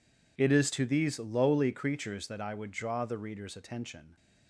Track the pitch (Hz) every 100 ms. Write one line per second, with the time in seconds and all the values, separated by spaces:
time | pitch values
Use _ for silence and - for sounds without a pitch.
0 | _ _ _ - 135 143 139 - 123 147
1 | 156 - 113 117 135 147 135 120 139 143
2 | 107 101 - 107 104 107 107 98 113 117
3 | 117 113 107 104 98 101 - 120 117 85
4 | 78 85 _ _